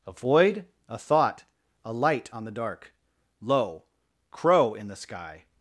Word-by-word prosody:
A - - -13
void, 170 - +2 0.2
A - - -10
thought, 155 +1 +1 0.4
a 115 - -11
light 150 +7 -1
on 115 -2 -12
the 110 - -12
dark, 115 +1 -9 0.5
Lo, 115 -9 -2 0.5
crow 165 -10 +3
in 105 -2 -13
the 100 - -13
sky. 95 - -15
120 Hz, 150 wpm, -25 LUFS, 110-155 Hz, 0.5 s, crow